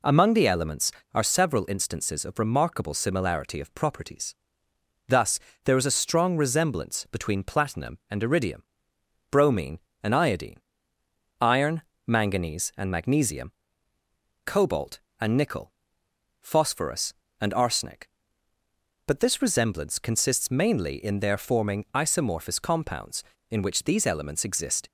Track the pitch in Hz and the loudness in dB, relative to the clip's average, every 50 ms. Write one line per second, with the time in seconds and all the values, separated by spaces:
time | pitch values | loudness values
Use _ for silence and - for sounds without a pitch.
0 | - 147 143 156 185 220 226 226 160 107 90 85 82 78 76 - - - - - | 2 6 6 6 6 6 6 4 4 4 2 2 0 -4 -2 -2 -4 -4 -4 -8
1 | _ _ - 110 110 - - - 185 175 139 107 92 - 101 98 - - 87 80 | _ _ -2 0 0 2 2 2 2 2 2 -2 0 -2 -2 -4 -2 -4 -4 -4
2 | - - 80 76 - - - - 110 110 117 139 160 170 - - 90 80 73 - | -4 -4 -4 -6 -8 -6 -4 -2 -2 0 2 2 2 0 -2 -6 -6 -4 -4 -2
3 | - 101 92 95 92 92 87 76 67 - - 76 69 - _ - - 151 - - | -2 -2 0 0 0 0 0 -2 -4 -6 -8 -8 -10 -10 _ -4 -4 -4 -2 -6
4 | - - - - - - - _ _ _ _ _ _ _ _ _ _ _ _ _ | -14 -14 -10 -10 -10 -10 -10 _ _ _ _ _ _ _ _ _ _ _ _ _
5 | _ - 127 123 110 - - - - - _ _ _ - 131 131 127 143 - - | _ 2 4 4 4 2 -2 -4 -4 -14 _ _ _ 2 2 4 4 2 0 0
6 | - - - 165 175 185 175 156 147 131 123 156 165 156 110 82 67 - - - | 0 2 2 2 2 2 2 0 0 2 2 2 2 2 0 -4 -6 -6 -8 -10
7 | - _ - - - - 101 98 95 - - 151 147 139 - - 69 57 - - | -8 _ -10 -6 -2 -2 -2 -2 -2 -2 -2 -2 -2 -2 -4 -10 -10 -10 -12 -16
8 | _ _ 104 101 110 117 156 175 127 85 60 - _ _ _ _ _ _ _ _ | _ _ -4 -2 0 0 2 0 0 -2 -4 -8 _ _ _ _ _ _ _ _
9 | _ _ _ _ _ _ - 143 147 147 123 95 73 65 80 - _ _ _ _ | _ _ _ _ _ _ 4 4 6 6 4 0 -2 -6 -10 -12 _ _ _ _
10 | - 101 117 147 175 143 98 82 - - - - _ _ _ _ _ _ _ _ | -2 0 2 2 4 2 0 -2 -4 -10 -12 -20 _ _ _ _ _ _ _ _
11 | _ _ _ _ _ _ _ _ 120 117 123 131 143 151 165 160 - _ _ _ | _ _ _ _ _ _ _ _ 4 4 4 4 4 2 0 -4 -6 _ _ _
12 | _ - 117 113 107 101 92 92 87 80 76 87 - - _ - 98 95 92 82 | _ 0 2 2 2 2 0 0 -2 -2 -4 -4 -6 -6 _ -6 -4 -2 -2 -2
13 | - 123 135 151 143 98 76 64 62 - _ _ _ _ _ _ _ _ _ _ | 0 2 2 2 2 0 -2 -6 -10 -12 _ _ _ _ _ _ _ _ _ _
14 | _ _ _ _ _ _ _ _ _ - - 202 202 - 92 71 71 - - - | _ _ _ _ _ _ _ _ _ -2 2 2 2 2 2 -2 -4 -6 -12 -18
15 | _ _ _ _ 113 107 113 135 147 - - - - _ _ _ _ _ _ _ | _ _ _ _ -2 0 2 2 0 0 -4 -10 -10 _ _ _ _ _ _ _
16 | _ _ _ _ _ _ _ _ _ - - 156 156 - - - 85 65 60 - | _ _ _ _ _ _ _ _ _ 2 2 2 2 2 -2 -4 -4 -4 -4 -4
17 | - - - _ _ _ _ _ 107 104 - 113 123 120 - - - - - _ | -6 -6 -8 _ _ _ _ _ -4 -2 2 2 2 2 0 -2 -4 -6 -12 _
18 | - _ _ _ _ _ _ _ _ _ _ _ _ _ _ _ _ _ _ _ | -20 _ _ _ _ _ _ _ _ _ _ _ _ _ _ _ _ _ _ _
19 | _ - 143 - - 254 - - 277 220 - - 117 110 92 80 73 - - - | _ -4 0 2 2 2 2 2 0 2 2 2 2 0 0 -4 -6 -6 -6 -6
20 | - - 113 - - 139 127 - - - 127 135 180 233 220 120 85 73 69 - | -4 -2 0 0 2 2 0 0 0 0 0 0 2 2 0 0 -2 -4 -4 -4
21 | - 104 101 101 101 101 101 - - - 127 117 107 104 101 104 104 _ - 131 | -4 -4 -2 0 0 0 0 -2 0 0 0 0 2 0 -2 -4 -6 _ -4 -2
22 | 156 - - 180 147 107 85 80 - - 90 - - - 165 165 156 - - 65 | 0 0 0 0 0 0 -2 -4 -4 -6 -6 -4 -2 -2 -2 -2 -2 -6 -8 -8
23 | 50 - - - - - _ _ _ _ 113 107 95 98 - - - - 185 214 | -8 -8 -10 -10 -10 -12 _ _ _ _ -4 -2 -2 0 -2 -2 0 0 0 2
24 | - 123 85 76 73 71 73 - - - - - 80 65 - - - - | 2 0 0 -2 -4 -6 -4 -4 -4 -2 -4 -4 -2 -2 -2 -4 -2 -6